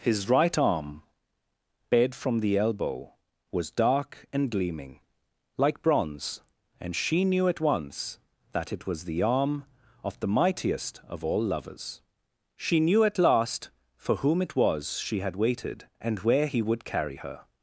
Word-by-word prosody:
His 105 -5 +1
right 155 +8 +5
arm, 80 - +1 0.9
bared 125 +2 +5
from 125 -4 -1
the 105 -2 +2
elbow, 105 +1 -1 0.4
was 85 -3 -2
dark 130 - 0
and 140 -2 0
gleaming, 85 - -4 0.6
like - - +2
bronze, 75 -2 0 0.4
and 90 -1 -6
she 175 +4 +2
knew 185 -1 +3
at 170 - -2
once 80 - -1 0.4
that - - -3
it - - -7
was 90 -2 -4
the 85 0 -3
arm 140 +4 +1 0.4
of 100 -1 -6
the - - -1
mightiest 185 - 0
of - - -9
all - - 0
lovers. - - -5 0.6
She 165 -2 +2
knew 190 +8 +5
at 210 -2 +2
last 115 -9 +3 0.3
for - - 0
whom 160 +6 +2
it 185 - -5
was 75 -2 +1
she 105 - -2
had 95 -1 -4
waited, 115 +4 -1 0.2
and 110 -3 -2
where 135 +8 +3
he 135 -6 0
would 115 +2 -1
carry 75 -2 -3
her. 70 - -11
115 Hz, 155 wpm, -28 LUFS, 95-150 Hz, 0.9 s, right